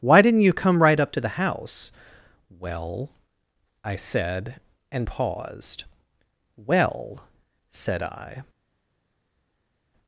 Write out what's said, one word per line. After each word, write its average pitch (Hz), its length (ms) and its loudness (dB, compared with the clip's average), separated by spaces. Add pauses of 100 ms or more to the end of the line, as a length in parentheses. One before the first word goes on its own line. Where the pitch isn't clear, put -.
"Why 151 220 8
didn't 226 180 6
you 196 100 6
come 180 300 2
right 156 180 6
up 143 120 -2
to 135 100 -4
the 110 160 -6
house?" - 540 -4 (580)
"Well" 87 600 -8 (720)
I 101 120 -4
said, 95 640 -2 (320)
and 123 140 -4
paused. - 840 -8 (720)
"Well..." 113 680 -2 (420)
said 87 360 -2
I. - 400 -12 (1600)